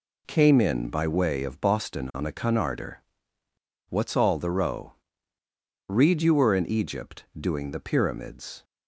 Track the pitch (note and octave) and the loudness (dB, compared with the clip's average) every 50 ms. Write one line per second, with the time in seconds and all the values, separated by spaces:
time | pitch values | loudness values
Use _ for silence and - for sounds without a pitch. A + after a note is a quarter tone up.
0 | _ _ _ _ _ - - D#3+ D3+ D3+ C#3+ B2+ G#2+ E2 C2+ A#1+ A#1 A#1+ C#2+ D#2 | _ _ _ _ _ -4 2 4 6 6 8 6 6 4 0 -2 -4 -2 -2 -2
1 | D#2+ D#2+ D#2 F#2 F2+ E2 C#2+ C2+ C2+ C2+ C2 _ - G2+ G#2 G#2+ - - - D2 | -2 0 0 0 0 0 0 -2 -4 -6 -6 _ 0 2 2 0 -2 -6 -8 -6
2 | C2 C2 - C#2 D2 D#2 - - - A#2 A#2 A2+ F2 C#2 B1 A1+ A1+ - - - | -8 -6 -6 -6 -6 -6 -6 -4 -2 0 0 0 0 -2 -4 -6 -10 -12 -14 -18
3 | _ _ _ _ _ _ _ _ _ _ _ _ _ _ _ _ _ _ - F#2+ | _ _ _ _ _ _ _ _ _ _ _ _ _ _ _ _ _ _ -2 -2
4 | A#2 - - C3+ A#2 G2+ F2 D2+ E2 F2 F2+ F#2+ F2 D2 A#1+ G#1+ G#1+ - _ _ | -2 0 0 2 2 2 2 0 -2 -2 -2 0 0 -2 -2 -6 -10 -14 _ _
5 | _ _ _ _ _ _ _ _ _ _ _ _ _ _ _ _ _ - G2 A2 | _ _ _ _ _ _ _ _ _ _ _ _ _ _ _ _ _ -2 2 4
6 | C#3 E3+ F3+ D3+ E3 E3 D#3+ D3 C3+ A2+ G2 F#2+ F2 - A2 A2 F#2+ D2 - C2 | 4 4 4 2 2 2 4 4 4 4 4 2 2 0 0 -2 -2 -2 -6 -10
7 | A#1 - - - - _ _ D#2 D2 F2+ D#2 D2 C#2+ C#2+ C#2+ D2 _ - - C#3 | -10 -12 -18 -20 -20 _ _ -4 -2 -2 -2 -2 -4 -6 -6 -8 _ -2 0 0
8 | G#2+ D#2+ A#1+ A#1 A#1 A1+ A1 - - - - - _ _ _ _ _ | 0 0 -2 -6 -10 -12 -12 -14 -16 -16 -16 -18 _ _ _ _ _